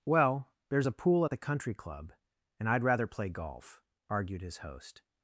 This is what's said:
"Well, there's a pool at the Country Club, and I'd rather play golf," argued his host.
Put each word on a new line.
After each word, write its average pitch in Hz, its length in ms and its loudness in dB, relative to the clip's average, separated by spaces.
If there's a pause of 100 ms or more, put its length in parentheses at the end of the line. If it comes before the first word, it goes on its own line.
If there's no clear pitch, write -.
"Well, 139 480 2 (160)
there's 139 180 2
a 131 60 2
pool 175 340 4
at 151 80 0
the 127 80 -4
Country 139 360 -4
Club, 78 400 -10 (460)
and 110 100 -2
I'd 117 140 2
rather 120 240 4
play 98 220 -6
golf," 80 540 -10 (260)
argued 98 320 -2
his 90 180 -10
host. - 440 -14 (200)